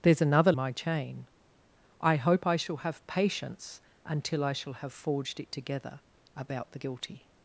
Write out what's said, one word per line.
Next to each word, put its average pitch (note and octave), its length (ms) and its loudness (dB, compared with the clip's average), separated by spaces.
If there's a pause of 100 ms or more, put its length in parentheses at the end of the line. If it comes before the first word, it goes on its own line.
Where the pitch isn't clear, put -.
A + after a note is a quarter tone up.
There's E3+ 180 8
another D#3 320 6
my C3 160 -2
chain. C3 580 -6 (720)
I D#3+ 140 4
hope E3 320 2
I E3+ 100 2
shall D#3 220 -6
have - 300 -6
patience - 720 -2 (260)
until D3+ 380 -2
I C#3 80 0
shall C3+ 220 -8
have C3 180 -10
forged C#3 480 -4
it - 100 -12
together C#3 500 -8 (360)
about C3+ 360 -8
the - 60 -14
guilty." C3 540 -10 (160)